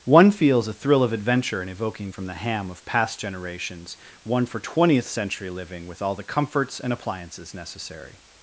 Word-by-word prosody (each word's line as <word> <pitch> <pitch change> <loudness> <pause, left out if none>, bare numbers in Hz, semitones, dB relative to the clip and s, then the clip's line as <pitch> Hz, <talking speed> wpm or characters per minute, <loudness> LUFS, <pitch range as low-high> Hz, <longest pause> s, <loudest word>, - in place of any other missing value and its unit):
One 165 +9 +10
feels 140 - +4
a 110 - -5
thrill 140 +1 +4
of 120 -2 +1
adventure 120 -1 0
in 90 - -7
evoking 105 0 -6
from 95 0 -9
the 90 - -8
ham 105 0 -4
of 90 -1 -16
past 115 -1 0
generations 90 -3 -8 0.3
one 125 +2 0
for - - -8
twentieth 160 -7 +3
century 100 -3 -4
living 90 -1 -11
with 90 +2 -14
all 100 0 -1
the 105 - -11
comforts 145 +4 -1
and 125 - -3
appliances 95 -8 -8
necessary. - - -12
110 Hz, 185 wpm, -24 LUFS, 90-125 Hz, 0.3 s, One